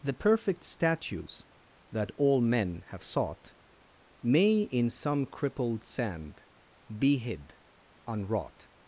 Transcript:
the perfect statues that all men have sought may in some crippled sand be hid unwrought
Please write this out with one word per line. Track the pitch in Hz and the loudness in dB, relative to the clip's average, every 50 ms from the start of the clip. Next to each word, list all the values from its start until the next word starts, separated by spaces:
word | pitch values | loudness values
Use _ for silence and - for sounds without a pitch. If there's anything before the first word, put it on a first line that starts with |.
| - | -4
the | 139 135 | -4 -6
perfect | - - 208 220 220 - 202 180 - - | 0 4 4 4 4 2 -2 -2 -2 -4
statues | - - - 170 165 165 160 - - 107 82 80 - - - - - - - - - - - - - | -6 -2 0 2 0 0 0 -4 -6 -6 -6 -8 -8 -10 -12 -12 -14 -20 -20 -20 -20 -20 -20 -18 -6
that | - 110 104 - - | -4 -4 -4 -4 -2
all | - 143 139 139 131 | 2 4 4 4 4
men | 120 117 120 120 101 90 87 87 - | 4 4 4 2 2 0 -4 -6 -10
have | - - 92 - | -12 -12 -10 -10
sought | - - 147 110 82 - - - - - - - - - - - - - - - _ - - - | -4 -2 -2 -2 -2 -4 -10 -14 -20 -20 -20 -20 -20 -20 -20 -20 -20 -20 -20 -20 _ -18 -4 2
may | 117 131 160 196 214 220 214 | 4 4 6 6 4 4 2
in | 208 - - 123 120 117 | 0 0 0 0 2 2
some | - - - 147 147 143 135 | 0 -2 -2 0 0 0 -2
crippled | - - - - 135 - - 123 117 113 113 - | -4 -4 -4 -4 -4 -2 -2 -2 0 -2 -2 -6
sand | - - - 120 104 87 80 78 73 - - - _ _ - - _ _ _ - - 107 | -6 -4 -2 -2 -2 -2 -6 -8 -10 -12 -16 -20 _ _ -20 -20 _ _ _ -14 -12 -4
be | 104 131 139 143 | 0 2 2 2
hid | 131 113 120 110 78 71 - - - - - - - - - - - - | 2 0 -4 -6 -6 -8 -18 -20 -20 -20 -20 -20 -20 -20 -20 -20 -14 -8
unwrought | - 110 107 98 98 113 101 71 - - - - - - - - | -4 -4 -4 -2 0 0 -2 -2 -4 -14 -20 -20 -20 -20 -20 -20